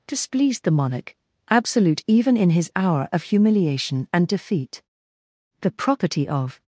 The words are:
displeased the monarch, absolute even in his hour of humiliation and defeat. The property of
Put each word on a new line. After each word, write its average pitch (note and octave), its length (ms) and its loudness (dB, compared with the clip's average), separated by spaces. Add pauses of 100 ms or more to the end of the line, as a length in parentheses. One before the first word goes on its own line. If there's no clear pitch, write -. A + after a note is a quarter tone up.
displeased C4 560 -2
the F3+ 80 2
monarch, C3+ 440 -2 (340)
absolute G#3+ 580 2
even A#3 300 4
in F#3 140 4
his E3 240 0
hour F3 360 -2
of E3+ 120 -4
humiliation F3+ 880 0
and F3 140 2
defeat. F3+ 540 -6 (800)
The F#3+ 100 -2
property F3 560 -2
of C3+ 340 -6 (140)